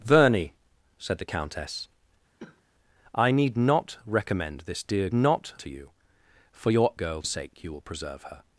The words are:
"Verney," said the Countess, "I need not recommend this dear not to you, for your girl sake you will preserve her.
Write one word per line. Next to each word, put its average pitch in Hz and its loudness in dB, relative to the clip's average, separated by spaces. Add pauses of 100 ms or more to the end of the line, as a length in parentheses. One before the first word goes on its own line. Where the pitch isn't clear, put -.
"Verney," 120 6 (420)
said - -4
the - -8
Countess, 76 -6 (1300)
"I 120 4
need 135 2
not 139 2
recommend 92 -2
this - -10
dear 98 -2
not 135 0
to - -14
you, 69 -16 (600)
for - -2
your 113 4
girl 80 -6
sake - -10
you 82 -10
will 73 -12
preserve 71 -12
her. - -18 (160)